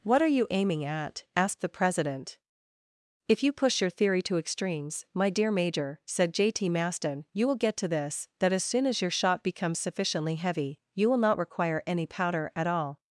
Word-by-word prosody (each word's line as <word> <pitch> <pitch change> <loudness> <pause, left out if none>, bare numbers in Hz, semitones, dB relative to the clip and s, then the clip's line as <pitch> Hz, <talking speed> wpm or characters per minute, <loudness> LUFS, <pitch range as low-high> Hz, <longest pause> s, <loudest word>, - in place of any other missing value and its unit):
"What 255 +8 +5
are 305 -4 +4
you 230 - +3
aiming 190 -5 +1
at?" 150 +1 -6
asked 185 +2 +2
the 180 -2 -5
president. 160 -8 -1 0.9
"If 220 +4 +4
you 285 +1 +4
push 260 -5 +2
your 185 -2 +2
theory 190 -1 +2
to 180 -2 0
extremes, 160 -2 -4
my 195 +1 +2
dear 215 +3 +1
major," 165 -6 -1
said 175 -3 +1
J 205 +3 +4
T 205 -4 -1
Maston, 170 -4 -2
"you 220 +5 +2
will 270 -3 0
get 220 -2 +2
to 185 - -2
this, 150 -3 -3
that 185 -1 +3
as 190 -1 +2
soon 250 +6 +1
as 245 -6 +1
your 180 - +1
shot 180 +1 +2
becomes 175 -2 -2
sufficiently 170 -3 -1
heavy 155 -5 -3
you 210 +4 +3
will 260 - +4
not 215 -2 +4
require 170 -2 -2
any 170 -1 -1
powder 175 -2 -2
at 165 0 -1
all." 155 -5 -2
180 Hz, 200 wpm, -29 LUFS, 160-200 Hz, 0.9 s, What